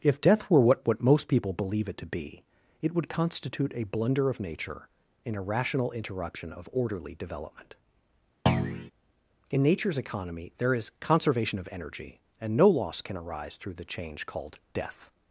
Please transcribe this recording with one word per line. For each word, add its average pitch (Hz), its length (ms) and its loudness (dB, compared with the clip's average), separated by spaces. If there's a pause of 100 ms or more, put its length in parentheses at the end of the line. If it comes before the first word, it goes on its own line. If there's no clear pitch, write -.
If 147 180 4
death 214 300 6
were 151 120 10
what 120 260 6
what 110 120 2
most 143 280 6
people 101 260 2
believe 104 340 -2
it 92 120 -8
to 85 80 -10
be 82 340 -8 (400)
it 160 140 -2
would 165 120 -2
constitute 143 680 -2
a 120 80 -4
blunder 127 480 0
of - 80 -6
nature 78 500 -8 (380)
an 110 80 -4
irrational 120 560 -2
interruption 92 600 -8
of - 220 -14
orderly 104 400 -4
development. 80 640 -12 (1700)
In 135 140 2
nature's 165 340 2
economy 87 600 -8
there 127 180 0
is 113 240 -2
conservation 123 580 2
of 90 140 -8
energy 78 480 -12 (200)
and 110 160 -2
no 180 140 8
loss 113 320 0
can 95 160 -8
arise 80 380 -8
through 95 180 -10
the 87 180 -12
change 80 360 -10
called 76 320 -10 (120)
death. - 400 -8 (180)